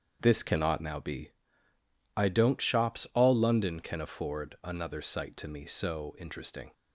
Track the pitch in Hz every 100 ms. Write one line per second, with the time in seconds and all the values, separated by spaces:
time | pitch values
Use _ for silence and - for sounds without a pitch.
0 | _ _ 120 113 - 82 78 78 80 73
1 | 76 73 78 _ _ _ _ _ _ _
2 | _ - 101 92 117 - - 117 117 -
3 | - - 127 117 113 117 95 82 - 82
4 | 76 - 78 76 73 - 87 87 82 78
5 | - - 71 - 76 73 76 - 92 80
6 | 76 - 82 - - 71 - _ _